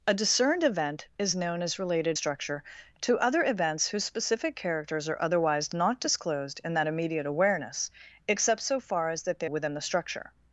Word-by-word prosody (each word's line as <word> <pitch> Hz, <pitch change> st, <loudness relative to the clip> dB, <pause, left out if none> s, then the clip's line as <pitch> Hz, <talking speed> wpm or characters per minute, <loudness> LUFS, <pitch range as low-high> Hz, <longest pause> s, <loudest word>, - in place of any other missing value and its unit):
A 210 Hz, -, +5 dB
discerned 250 Hz, -, +4 dB
event 155 Hz, -, 0 dB
is 200 Hz, -3 st, +2 dB
known 175 Hz, -1 st, -2 dB
as 175 Hz, -2 st, -1 dB
related 165 Hz, -4 st, 0 dB
structure 145 Hz, -1 st, -3 dB, 0.4 s
to 245 Hz, -, +3 dB
other 290 Hz, +8 st, +3 dB
events 165 Hz, -, +2 dB
whose 205 Hz, -1 st, -1 dB
specific 230 Hz, +7 st, -1 dB
characters 160 Hz, -7 st, -3 dB
are 155 Hz, -, -2 dB
otherwise 160 Hz, -3 st, +2 dB
not 180 Hz, +9 st, +1 dB
disclosed 150 Hz, -, -1 dB
in 165 Hz, 0 st, -4 dB
that 155 Hz, -1 st, +3 dB
immediate 160 Hz, -1 st, -2 dB
awareness 185 Hz, +8 st, +1 dB, 0.4 s
except 220 Hz, +2 st, +3 dB
so 270 Hz, -1 st, 0 dB
far 175 Hz, -9 st, -2 dB
as 165 Hz, -1 st, -3 dB
that 180 Hz, -2 st, -3 dB
they 165 Hz, -, -3 dB
within 155 Hz, -1 st, -3 dB
the 150 Hz, -, -7 dB
structure. 175 Hz, -, -3 dB
170 Hz, 175 wpm, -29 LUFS, 155-210 Hz, 0.4 s, A